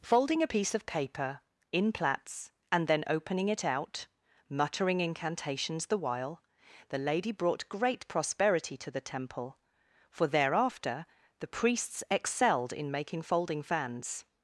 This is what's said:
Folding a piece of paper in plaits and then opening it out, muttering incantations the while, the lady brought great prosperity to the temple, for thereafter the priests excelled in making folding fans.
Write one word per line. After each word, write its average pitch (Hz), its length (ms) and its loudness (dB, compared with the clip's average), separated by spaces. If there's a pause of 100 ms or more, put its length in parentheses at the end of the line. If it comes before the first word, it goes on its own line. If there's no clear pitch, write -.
Folding 285 400 4
a 311 60 4
piece 208 280 0
of 214 120 -2
paper 139 560 -4 (320)
in 208 180 4
plaits - 600 -2 (200)
and 170 160 4
then 156 180 4
opening 185 440 0
it 202 160 -2
out, 143 420 -2 (400)
muttering 180 540 0
incantations 160 880 -4
the 214 100 0
while, 131 440 -4 (460)
the 139 100 -4
lady 160 340 0
brought - 380 -2
great 226 380 -2
prosperity 170 680 2
to - 140 -10
the 131 100 -4
temple, 131 560 -8 (520)
for - 160 2
thereafter 147 800 2 (340)
the 156 80 -8
priests - 600 0
excelled 185 600 2
in 147 180 -4
making 147 320 -4
folding 170 400 0
fans. 131 640 -4 (180)